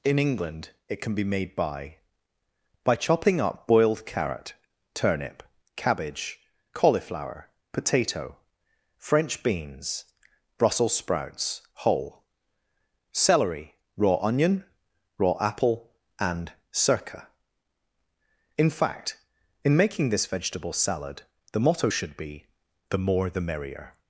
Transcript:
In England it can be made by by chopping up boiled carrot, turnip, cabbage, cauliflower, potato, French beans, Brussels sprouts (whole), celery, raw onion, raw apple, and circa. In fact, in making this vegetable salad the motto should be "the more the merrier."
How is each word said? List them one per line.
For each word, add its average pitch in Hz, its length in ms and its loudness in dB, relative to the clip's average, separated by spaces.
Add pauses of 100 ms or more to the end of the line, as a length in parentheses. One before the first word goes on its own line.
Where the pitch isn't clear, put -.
In 143 140 2
England 87 520 -2 (180)
it 101 140 -6
can 113 120 -4
be 101 100 0
made 98 320 -2
by 73 420 -6 (840)
by 123 120 4
chopping 170 440 2
up - 280 -2
boiled 113 400 6
carrot, 69 480 -6 (400)
turnip, 76 480 -2 (320)
cabbage, 82 640 -4 (340)
cauliflower, 82 760 -2 (200)
potato, - 640 -2 (600)
French - 460 0
beans, 76 640 -6 (520)
Brussels 110 380 2
sprouts - 680 -4 (240)
(whole), 71 380 0 (880)
celery, 90 640 0 (200)
raw 95 300 4
onion, 160 400 2 (540)
raw 90 200 4
apple, 110 520 0 (260)
and 85 360 -4 (180)
circa. - 560 -2 (1300)
In 156 120 4
fact, - 480 -4 (480)
in 143 100 6
making 170 340 2
this 101 160 0
vegetable 87 500 -6
salad 71 500 -4 (300)
the 110 120 0
motto 151 240 2
should 85 300 -4
be 76 300 -12 (420)
"the 98 80 0
more 95 320 0
the 90 100 -6
merrier." 73 540 -8 (160)